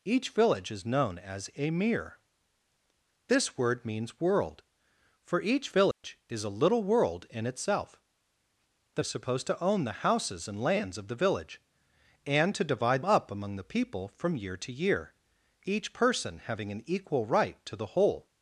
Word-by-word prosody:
Each 250 +7 +1
village 165 - +3
is 100 -4 -8
known 120 -7 +1
as 95 +2 -9
a 145 +2 0
mir. 200 +8 0 1.1
This 255 +1 +4
word 125 -1 0
means 110 +2 -6
"world," 185 +4 +1 0.6
for 175 - -1
each 265 +8 +1
village 190 -1 +2
is 110 -2 -5
a 105 0 -6
little 235 -3 +5
world 190 - +2
in 115 0 -5
itself. 125 0 -2 0.9
The - - 0
is - - 0
supposed 130 +1 -3
to - - -1
own 185 -3 +2
the 110 - -7
houses 175 - +1
and 105 +1 -7
lands 115 - +1
of 100 -2 -11
the 120 - -6
village, - - 0 0.6
and 155 +7 +4
to 200 -7 -1
divide 130 0 +3
up 205 - +4
among 100 0 -7
the 95 - -12
people 235 - -2
from 160 - -3
year 95 -6 -7
to 95 +8 -8
year, 175 +10 0 0.5
each 205 +2 -2
person 240 - +1
having 110 -1 -6
an 105 +2 -7
equal 190 - -1
right - - +2
to - - -9
the - - -4
whole. - - +3
130 Hz, 170 wpm, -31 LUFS, -, 1.1 s, little